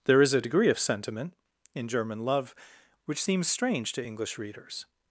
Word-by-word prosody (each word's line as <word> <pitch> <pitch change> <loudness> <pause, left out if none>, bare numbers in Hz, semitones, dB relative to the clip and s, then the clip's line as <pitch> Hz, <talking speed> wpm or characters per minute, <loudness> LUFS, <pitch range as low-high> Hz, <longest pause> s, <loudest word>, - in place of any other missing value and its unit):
There 135 +1 +8
is 140 -1 +6
a 135 - +4
degree 120 0 +4
of - - +3
sentiment 110 - -2 0.4
in 125 -5 -6
German 115 -2 -3
love 135 -2 -1 0.5
which 150 0 -2
seems 185 -3 +1
strange 225 - +1
to - - -5
English 110 -2 -6
readers. 105 -2 -10
125 Hz, 175 wpm, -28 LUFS, 110-145 Hz, 0.5 s, There